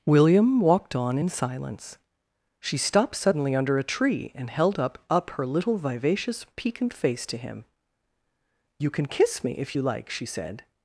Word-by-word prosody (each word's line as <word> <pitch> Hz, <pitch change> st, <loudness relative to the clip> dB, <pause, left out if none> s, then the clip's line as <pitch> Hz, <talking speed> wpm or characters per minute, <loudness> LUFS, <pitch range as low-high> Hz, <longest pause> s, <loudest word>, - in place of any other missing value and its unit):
William 180 Hz, -, +7 dB
walked 175 Hz, -5 st, +3 dB
on 125 Hz, +1 st, -1 dB
in 165 Hz, +5 st, 0 dB
silence. 125 Hz, -, -6 dB, 0.6 s
She 145 Hz, -, -3 dB
stopped 200 Hz, -, +3 dB
suddenly 145 Hz, -8 st, +1 dB
under 135 Hz, +1 st, +2 dB
a 135 Hz, -, -3 dB
tree 265 Hz, -2 st, 0 dB
and 125 Hz, -4 st, -9 dB
held 165 Hz, +5 st, +1 dB
up 125 Hz, 0 st, -4 dB
up 175 Hz, +2 st, +2 dB
her 135 Hz, -, -4 dB
little 175 Hz, -, 0 dB
vivacious, 160 Hz, -, -2 dB
piquant 245 Hz, 0 st, -3 dB
face 120 Hz, -1 st, -2 dB
to 115 Hz, -, -6 dB
him. 120 Hz, -2 st, -12 dB, 1.1 s
"You 150 Hz, 0 st, -2 dB
can 150 Hz, -2 st, -2 dB
kiss 430 Hz, +3 st, +2 dB
me -, -, -3 dB
if 135 Hz, +1 st, -6 dB
you 140 Hz, -, -1 dB
like," 130 Hz, -5 st, -3 dB
she -, -, -5 dB
said. -, -, -8 dB
150 Hz, 170 wpm, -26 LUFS, 135-200 Hz, 1.1 s, William